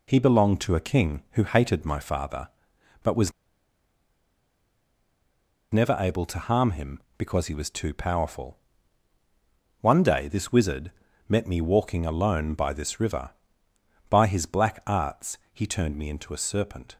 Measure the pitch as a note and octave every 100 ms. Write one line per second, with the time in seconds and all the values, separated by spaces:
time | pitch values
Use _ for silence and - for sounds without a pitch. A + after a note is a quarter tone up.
0 | - C3 C3 A#2 G#2 F#2+ - E2 - C#3
1 | E2 D2 _ - G2+ A#2 B2 E2+ D#2 C#2+
2 | - C#2+ C#2+ B1 - _ _ _ _ _
3 | A2+ G2+ G2+ - _ _ _ _ _ _
4 | _ _ _ _ _ _ _ _ _ _
5 | _ _ _ _ _ _ _ A2 A#2 G#2
6 | F#2+ F2+ E2+ F2+ - A#2+ B2 D2+ C#2 C#2+
7 | _ _ G#2 F#2 E2+ D2+ D2 - D#2 D2
8 | F2+ F2 D#2 - C2 - _ _ _ _
9 | _ _ _ _ _ _ _ _ G#2+ D#3
10 | F3 C#2 C#2+ G2 - A#2+ F#2+ C2+ D#2+ _
11 | _ _ - G#2+ G#2 E2+ D#2+ G2+ - F2
12 | E2 D#2+ G2+ E2+ D#2 D2+ C#2+ D2 D2+ -
13 | A2+ C2 C2 _ _ _ _ _ _ _
14 | _ G#2 A2 F#2 D#2 F#2+ G#2+ - - G2+
15 | C#2+ - - - _ - G#2+ - D#2+ D2
16 | D2+ D2 - D2+ - G2+ G2+ - -